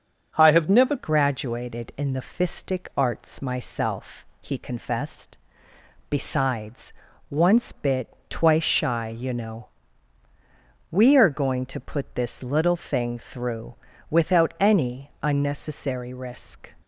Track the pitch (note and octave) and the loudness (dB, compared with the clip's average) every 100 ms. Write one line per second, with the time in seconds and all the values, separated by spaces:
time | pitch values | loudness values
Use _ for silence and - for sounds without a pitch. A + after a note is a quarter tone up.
0 | _ _ _ - D#3 D#3+ D#3 G#3 C4 C#4+ | _ _ _ 4 6 6 4 4 4 -2
1 | - D3+ C#3+ C3 C3 A#2 B2 A#2 A#2 - | 0 2 2 0 -4 -4 -6 -8 -8 -4
2 | C#3+ C3 - - F3+ - - F#3 - - | -2 -2 -6 -4 -2 -2 -6 -6 -4 -2
3 | C3 A2+ - - C3+ B2+ - - A#2 G2 | -2 -2 -10 -6 -4 -4 -4 -2 -2 -2
4 | - - - _ - C3+ - B2 - A#2+ | -10 -20 -20 _ -8 -8 -6 -8 -4 -4
5 | C#3 - - - _ _ _ - - - | -4 -8 -12 -16 _ _ _ -20 -20 -20
6 | _ C#3+ - D3+ C3+ A#2 G#2+ - - - | _ 0 0 2 0 -2 -8 -8 -8 -10
7 | - _ _ C#3+ F3 A#3 - - C#3 C3 | -20 _ _ 2 4 4 2 0 -2 -2
8 | A#2+ _ _ - D#3+ D#3+ - - D3 A#2 | -4 _ _ 2 4 4 0 -2 -2 -2
9 | A2+ A2+ B2+ A#2+ A2+ A2+ A2+ _ _ _ | -4 -6 -4 -4 -6 -10 -14 _ _ _
10 | _ _ _ _ _ _ _ _ _ E3+ | _ _ _ _ _ _ _ _ _ 4
11 | A#3+ C#4+ F#3+ C#3 C3+ B2+ B2+ C#3 - C#3+ | 6 8 4 2 -2 -2 -4 -8 -4 -4
12 | - - B2 - B2 D3 E3+ F3 - C3 | -4 -4 -2 -2 0 0 2 -2 -2 -2
13 | A#2+ A#2+ - B2 B2 A2+ A#2 - - - | -2 -6 -10 -6 -4 -4 -8 -16 -20 -20
14 | - D#3+ D#3+ F3+ E3 - G#3 G3+ B2 B2 | -2 0 2 2 2 2 2 4 0 -4
15 | C#3 _ D3 C#3+ C#3+ C#3+ - - C#3 B2+ | -16 _ -2 0 0 0 0 0 -2 -4
16 | B2 B2+ B2+ - - - - - | -6 -8 -10 -4 -2 -2 -8 -20